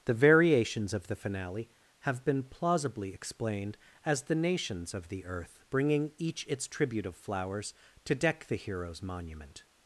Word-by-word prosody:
The 125 Hz, -, +3 dB
variations 120 Hz, -, +7 dB
of 95 Hz, -4 st, -4 dB
the 105 Hz, -, -4 dB
Finale 100 Hz, +2 st, -6 dB, 0.3 s
have 130 Hz, -3 st, -3 dB
been 140 Hz, -3 st, +3 dB
plausibly 135 Hz, -, -1 dB
explained 105 Hz, +1 st, -5 dB, 0.3 s
as 150 Hz, -5 st, +2 dB
the 160 Hz, -, 0 dB
nations 160 Hz, -, -1 dB
of 90 Hz, -4 st, -8 dB
the 95 Hz, -2 st, -8 dB
earth 90 Hz, -1 st, -10 dB
bringing 145 Hz, +2 st, +2 dB
each 165 Hz, -1 st, -3 dB
its 140 Hz, -1 st, -2 dB
tribute 115 Hz, -9 st, -1 dB
of 90 Hz, -3 st, -9 dB
flowers 95 Hz, +3 st, -5 dB, 0.3 s
to -, -, +2 dB
deck -, -, +1 dB
the -, -, -1 dB
hero's 90 Hz, -4 st, -7 dB
monument. 85 Hz, -6 st, -11 dB
105 Hz, 160 wpm, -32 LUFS, 95-145 Hz, 0.3 s, variations